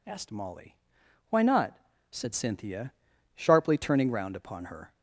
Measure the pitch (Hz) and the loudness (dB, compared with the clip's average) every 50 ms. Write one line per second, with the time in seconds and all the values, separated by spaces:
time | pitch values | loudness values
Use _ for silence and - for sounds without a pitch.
0 | _ - 208 190 - _ 110 104 101 92 85 82 - - _ _ _ _ _ _ | _ -14 -14 -14 -12 _ -10 -8 -8 -10 -10 -14 -18 -20 _ _ _ _ _ _
1 | _ _ _ _ _ _ - 220 226 254 269 214 120 - - _ _ _ _ _ | _ _ _ _ _ _ 0 2 2 4 2 2 0 -2 -8 _ _ _ _ _
2 | _ _ - - - 120 - - - 117 104 - - 104 92 98 123 135 _ _ | _ _ -12 -8 -8 -6 -6 -4 -4 -4 -4 -4 -8 -10 -8 -8 -10 -10 _ _
3 | _ _ _ _ _ _ _ - - - 165 160 - - 156 147 - - 147 135 | _ _ _ _ _ _ _ -2 6 6 6 6 8 2 0 0 2 2 2 4
4 | 131 131 120 107 95 95 95 92 - - 104 90 87 - 85 80 - - _ _ | 4 2 0 -2 -4 -6 -8 -12 -12 -12 -12 -12 -12 -12 -14 -16 -16 -20 _ _